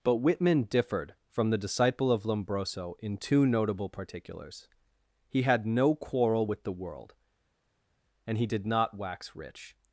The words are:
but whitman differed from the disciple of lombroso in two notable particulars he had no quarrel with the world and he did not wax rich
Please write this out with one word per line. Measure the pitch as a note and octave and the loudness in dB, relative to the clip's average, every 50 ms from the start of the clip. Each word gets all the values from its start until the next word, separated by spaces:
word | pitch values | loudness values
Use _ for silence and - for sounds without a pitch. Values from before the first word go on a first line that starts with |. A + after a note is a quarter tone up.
| _ | _
but | B2 B2 | 2 2
whitman | A2+ B2 D#3 F3 - F3 F3 E3+ D3 A#2 | 4 2 0 2 4 4 4 4 4 2
differed | - - B2 A#2 - G#2+ F2+ D2+ D2 - _ _ _ | 2 2 0 0 2 -4 -6 -6 -8 -16 _ _ _
from | _ - A2+ A2 | _ 0 2 2
the | A2 | 2
disciple | G#2 G2 G2 - - B2 B2+ B2 - C3 B2+ | 0 -2 -4 0 2 2 2 2 2 2 2
of | A#2+ G#2+ G2+ | 2 2 2
lombroso | A2 G#2+ G#2+ G2 F2+ G2+ G2 F#2+ - - F#2+ F2+ F2 F2 _ | -2 -2 -2 -2 -2 -4 -4 -4 -4 -6 -8 -8 -8 -10 _
in | A2 G#2 G2+ | -6 -6 -6
two | G2 - - C#3+ C#3+ C#3 | -6 0 2 4 4 6
notable | C3 A#2 A2+ A2 G#2 G2+ F#2 G2+ F#2+ | 6 4 4 2 2 0 -4 -6 -8
particulars | - - F#2+ - - F2 _ - F2 E2+ D2+ D2+ - - - _ _ _ _ _ _ _ _ _ _ _ _ _ | -6 -10 -10 -8 -10 -14 _ -12 -14 -12 -14 -14 -16 -18 -20 _ _ _ _ _ _ _ _ _ _ _ _ _
he | - C3 B2+ | -2 0 2
had | C3+ B2 A#2 G#2 | 2 2 2 2
no | A2 A2+ B2 C3 D3+ D#3 | 0 2 4 4 2 2
quarrel | - - - - B2+ A#2+ A2+ A2 A2+ A2 | 0 -6 -4 0 2 2 4 4 2 2
with | G#2 G#2 - | 0 -2 -4
the | _ G2+ | _ -8
world | F#2 F2+ F#2 E2+ D#2 C2+ A1 G1+ _ _ _ _ _ _ _ _ _ _ _ _ _ _ _ _ _ _ _ _ _ _ _ | -8 -6 -10 -10 -10 -12 -16 -18 _ _ _ _ _ _ _ _ _ _ _ _ _ _ _ _ _ _ _ _ _ _ _
and | - A2 | -6 -2
he | A2 A#2+ | -2 -2
did | G#2 A2+ G#2+ F#2+ | -2 -2 -4 -2
not | A2 A2+ A2+ A2+ - - | 0 0 0 0 0 -4
wax | G2 G2+ F#2 F2+ - - - - | -10 -8 -8 -8 -12 -14 -16 -14
rich | - D2+ C2 - - - - _ _ _ _ | -14 -16 -16 -16 -18 -20 -20 _ _ _ _